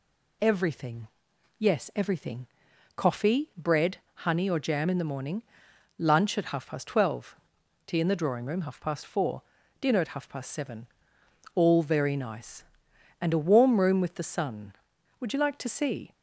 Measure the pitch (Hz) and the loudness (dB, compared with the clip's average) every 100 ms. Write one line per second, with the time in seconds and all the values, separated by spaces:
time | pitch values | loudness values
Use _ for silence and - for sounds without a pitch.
0 | _ _ _ _ 220 196 180 - 127 117 | _ _ _ _ 0 2 -2 -4 -10 -10
1 | 110 _ _ _ _ _ 214 151 - - | -14 _ _ _ _ _ 0 0 -4 -4
2 | 196 180 - 123 127 _ _ _ _ - | -2 -2 -4 -10 -12 _ _ _ _ 2
3 | 180 - 214 254 311 - 160 156 175 - | 2 4 2 2 -2 -6 2 2 2 -4
4 | _ - 175 165 190 165 151 147 165 180 | _ -6 -2 0 0 -2 -2 -2 0 -2
5 | 160 139 135 202 _ _ - _ _ - | -2 -4 -6 -8 _ _ -20 _ _ -2
6 | 165 156 208 - - 135 - - - 226 | 4 4 4 -2 -4 -8 -8 -12 -2 2
7 | 180 123 - - _ _ _ _ - 165 | 2 0 -10 -20 _ _ _ _ -4 0
8 | 170 190 156 120 123 175 147 - - 147 | 0 0 -2 -2 -4 -6 -6 -6 -6 -6
9 | - 208 160 127 _ _ _ _ 269 214 | -6 -2 -2 -4 _ _ _ _ 0 0
10 | 160 135 - 139 - - 131 110 120 _ | 0 -8 -10 -12 -10 -8 -8 -10 -14 _
11 | _ _ _ _ - - 170 170 151 156 | _ _ _ _ -6 2 4 4 4 0
12 | 143 139 123 110 - - - _ _ _ | 0 -2 -6 -10 -14 -18 -20 _ _ _
13 | _ _ 170 160 151 214 262 220 185 190 | _ _ 0 0 6 6 8 4 4 2
14 | 180 - - - 143 107 101 - _ _ | 0 -4 -6 -4 -6 -8 -14 -18 _ _
15 | _ _ 233 277 294 277 240 - 294 143 | _ _ -6 -2 -2 -2 -8 -4 -4 -4
16 | - _ | -10 _